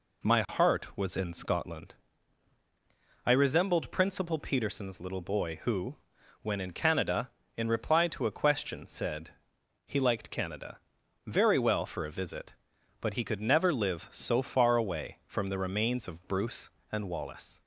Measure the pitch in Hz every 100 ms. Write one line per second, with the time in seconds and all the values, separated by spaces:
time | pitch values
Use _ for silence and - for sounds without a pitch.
0 | _ _ 110 117 104 - 175 98 - -
1 | 95 - 87 85 - 87 - 80 95 -
2 | _ _ _ _ _ _ _ _ _ _
3 | _ _ - 131 139 151 190 175 - -
4 | 190 - 175 160 - 135 110 - 98 92
5 | 92 92 90 101 85 80 - 101 98 147
6 | _ _ - _ 107 101 92 85 160 156
7 | 90 90 127 _ _ - 113 113 - 160
8 | 170 - 117 - 147 143 - 78 78 -
9 | 95 78 80 - _ _ _ _ _ 143
10 | 131 120 - - 87 78 - - _ _
11 | _ _ - 131 226 160 117 92 90 -
12 | 76 80 90 80 - - _ _ _ _
13 | 110 123 110 101 110 151 180 135 101 82
14 | - - - 120 131 131 120 120 107 82
15 | 69 - _ - 98 95 92 101 113 123
16 | 104 85 _ 95 113 - - _ _ 110
17 | 98 82 71 62 - -